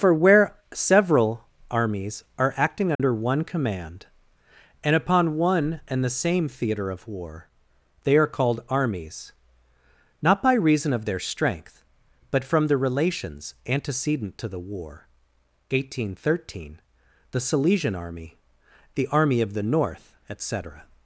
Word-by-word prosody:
For 185 -4 +6
where 200 +4 +7 0.2
several 145 - +4 0.2
Armies 110 -3 -2 0.2
are 130 +1 +2
acting 180 +3 +1
under 135 -3 +1
one 125 +7 -1
command, 100 - -5 0.8
and 150 +1 +4
upon 165 -1 +2
one 165 -2 +1
and 130 -1 -2
the 125 - 0
same 165 +6 0
Theatre 110 -7 -3
of 95 +3 -10
War, 85 -7 -12 0.5
they 140 +1 +5
are 155 -1 +3
called 120 -3 0
Armies, 110 - -3 0.9
not 195 +5 +4
by 260 +1 +5
reason 155 - +3
of 115 -4 -2
their 95 - -3
strength, - - -4 0.5
but 135 -1 +1
from 155 +3 +2
the 145 -2 +3
relations 135 - -2
antecedent 135 - -3
to 115 - -5
the 90 -4 -10
war 85 -7 -12 0.6
(eighteen 130 -7 -3
thirteen, 90 - -4 0.5
the 130 - -3
Silesian 145 - +1
Army, 85 -1 -11 0.6
the 135 - 0
Army 145 -4 +3
of 110 -3 -1
the 105 -1 -4
North, 150 +8 -2 0.2
et - - -11
cetera) - - -7
130 Hz, 135 wpm, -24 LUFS, 105-155 Hz, 0.9 s, where